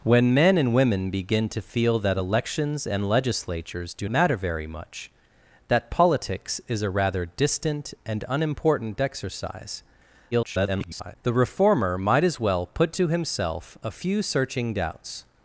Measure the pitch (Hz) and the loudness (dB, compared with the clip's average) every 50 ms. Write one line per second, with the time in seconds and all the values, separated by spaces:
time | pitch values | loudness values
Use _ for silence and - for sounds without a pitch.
0 | - 113 120 120 123 123 123 135 160 185 196 175 139 123 113 127 135 123 104 95 | 4 6 6 6 6 6 6 6 6 6 6 4 4 4 4 4 4 4 2 2
1 | 95 95 90 95 90 92 107 110 113 107 - 113 - - - 120 117 117 117 113 | 0 0 -2 -2 0 0 0 0 0 0 -2 -6 -8 -4 -2 2 2 2 2 2
2 | 98 98 95 95 92 92 104 117 - - - - 147 147 147 147 - - 98 98 | 2 0 0 0 0 0 0 0 0 -2 -4 -2 -2 -2 -2 -4 -4 -2 -2 0
3 | 101 98 107 127 131 127 110 - - - 87 82 82 - - 90 87 87 - - | 0 2 2 2 2 0 -4 -4 -4 -4 -6 -6 -6 -6 -8 -8 -8 -8 -8 -8
4 | 104 101 117 143 175 170 131 101 95 87 82 80 78 78 80 80 - _ - - | -6 -2 0 2 2 2 0 -2 -2 -2 -2 -4 -6 -8 -10 -12 -14 _ -14 -16
5 | - - _ _ _ _ _ _ _ _ _ _ _ - 123 117 - - - - | -16 -16 _ _ _ _ _ _ _ _ _ _ _ 0 0 0 0 -2 2 4
6 | 175 180 151 - - - 95 - _ - - - - - 120 104 104 101 92 101 | 4 4 4 0 -2 -4 -6 -6 _ -8 -10 -10 -6 -6 -4 -2 -2 0 0 2
7 | 98 95 90 92 87 85 _ - 139 147 - - - 156 147 147 143 - - _ | 2 2 0 -2 -4 -4 _ -2 0 0 0 -2 -2 -4 -4 -4 -8 -12 -16 _
8 | _ - 110 107 - - 127 147 160 156 143 - - 160 147 104 113 110 101 - | _ -6 -6 -6 -4 -4 -2 -2 0 -2 -2 0 2 2 2 2 -2 -6 -4 -2
9 | 135 135 - - - 92 - - - 78 - - - - - - _ _ _ _ | -4 -4 -4 -8 -8 -8 -8 -8 -10 -10 -10 -12 -12 -12 -14 -14 _ _ _ _
10 | _ _ _ _ _ _ 117 117 117 - - 92 98 98 95 95 85 87 - - | _ _ _ _ _ _ 0 0 0 0 -2 -2 0 0 0 -4 -4 -6 -10 -12
11 | - 92 - _ _ 127 113 123 123 - - - 190 208 208 143 101 90 90 92 | -12 -14 -16 _ _ 0 2 2 2 2 2 2 4 4 4 4 2 0 0 0
12 | 95 101 117 143 170 180 151 - 113 101 92 90 90 - _ - 165 165 - - | 2 2 4 4 2 0 0 0 0 0 2 0 -2 -4 _ 0 0 0 2 -2
13 | 185 156 165 175 160 - - - 92 82 80 82 - - - - - 110 - - | 0 0 0 -2 -2 -4 -4 -2 -2 -2 -4 -6 -10 -12 -20 -10 -10 -10 -10 -6
14 | - 180 196 214 - - - 139 131 127 - 131 120 117 107 98 85 80 87 - | -4 -2 -2 -2 -2 0 0 0 -2 0 -2 -4 -4 -2 -2 -2 -2 -4 -6 -10
15 | - - - - - _ _ _ | -14 -14 -14 -14 -16 _ _ _